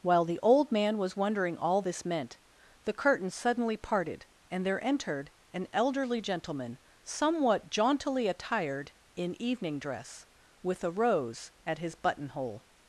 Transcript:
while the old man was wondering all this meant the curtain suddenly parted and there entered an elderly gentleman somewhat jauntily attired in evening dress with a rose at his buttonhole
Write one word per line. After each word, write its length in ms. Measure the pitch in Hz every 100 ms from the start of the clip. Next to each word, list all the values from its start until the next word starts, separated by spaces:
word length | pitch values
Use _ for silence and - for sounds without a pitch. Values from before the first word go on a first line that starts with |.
while 220 | 180 175
the 140 | 170 170
old 300 | 214 269 277
man 260 | 220 208 214
was 180 | 185
wondering 440 | 196 196 208 180 160
all 240 | 160 190
this 240 | 185 175 175
meant 320 | 170 120 - _ - - - -
the 80 |
curtain 360 | - 277 254 185
suddenly 460 | - 240 240 233 220
parted 500 | - 208 165 107 - _ _
and 160 | 185 185
there 160 | 190
entered 480 | 247 277 - 143 139 _ _
an 160 | 180 185
elderly 480 | 185 254 269 262 240
gentleman 580 | 202 175 - 147 120 127 - -
somewhat 680 | - - 294 330 262 196 -
jauntily 580 | - 226 285 294 262 220
attired 640 | 180 - 226 156 139 143 - - -
in 180 | 175 -
evening 360 | 240 254 165 147
dress 480 | 143 113 - - - - - -
with 220 | 180 185 175
a 60 |
rose 600 | 180 240 180 120 113 - _ -
at 140 | 156
his 160 | 165 -
buttonhole 680 | 180 - 143 143 127 104 - _